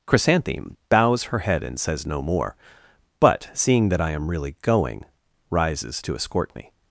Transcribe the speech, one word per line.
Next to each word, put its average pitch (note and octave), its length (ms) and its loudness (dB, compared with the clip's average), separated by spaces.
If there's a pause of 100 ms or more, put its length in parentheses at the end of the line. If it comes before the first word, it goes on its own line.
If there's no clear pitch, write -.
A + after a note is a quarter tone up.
Chrysantheme - 720 0 (120)
bows A#2 360 4
her A2+ 140 -4
head F2+ 240 0
and B1+ 160 -8
says - 260 -4
no D2+ 160 -4
more, C#2+ 340 -2 (640)
but - 340 4
seeing A#2+ 360 2
that F2 120 0
I D#2+ 100 0
am D2+ 180 -4
really D2 320 -4
going, C#2+ 440 0 (460)
rises D#2+ 500 -2
to D2 140 -4
escort - 400 -4
me. - 160 -14 (200)